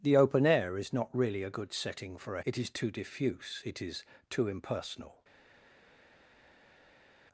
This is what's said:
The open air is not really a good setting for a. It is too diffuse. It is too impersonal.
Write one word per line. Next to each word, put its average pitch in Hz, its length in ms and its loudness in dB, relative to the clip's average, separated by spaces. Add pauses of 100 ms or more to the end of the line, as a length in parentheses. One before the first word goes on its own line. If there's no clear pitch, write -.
The 143 140 6
open 139 300 8
air 98 320 4
is 101 120 -6
not 120 240 -2
really 107 280 0
a 98 80 -6
good 101 220 -6
setting 95 440 -8
for 98 180 -8
a. 87 100 -2
It 123 120 -2
is 120 140 -4
too - 180 -4
diffuse. - 720 -6
It - 160 -8
is 87 240 -8 (280)
too 120 160 0
impersonal. 95 720 -8 (2250)